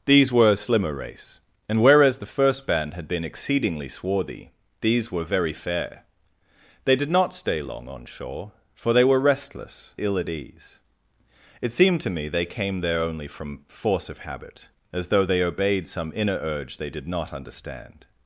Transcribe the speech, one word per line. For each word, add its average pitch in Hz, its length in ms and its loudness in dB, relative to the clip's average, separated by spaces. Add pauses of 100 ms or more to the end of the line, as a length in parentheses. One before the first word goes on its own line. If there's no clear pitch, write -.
These 139 260 6
were 117 180 8
a 104 80 4
slimmer 95 380 0
race, - 460 -12 (280)
and 110 100 0
whereas 135 380 8
the - 160 -12
first 135 320 2
band 80 300 0
had 82 120 -8
been 85 160 -2
exceedingly 82 640 -2
swarthy, 71 640 -4 (320)
these 113 300 0
were 85 120 -2
very 85 300 0
fair. 87 520 -4 (800)
They 131 100 6
did 143 160 -4
not 185 240 2
stay 82 260 -2
long 60 260 -10
on 64 180 -12
shore, 71 460 -10 (220)
for - 200 -2
they 123 100 6
were 135 160 6
restless - 800 -2
ill 101 200 0
at 85 100 -2
ease. 78 520 -10 (840)
It 113 100 -2
seemed 180 300 4
to - 80 -4
me 78 180 -4
they 85 180 0
came 98 360 -4
there 85 200 0
only 80 280 -4
from 73 380 -12
force - 420 -2
of 80 100 -12
habit, - 500 -14 (240)
as 90 160 -4
though 98 180 4
they 90 160 2
obeyed 92 440 0
some 80 280 -4
inner 104 240 0
urge 73 400 -6
they 76 120 -6
did 71 160 -8
not 82 240 -4
understand. 65 760 -12 (200)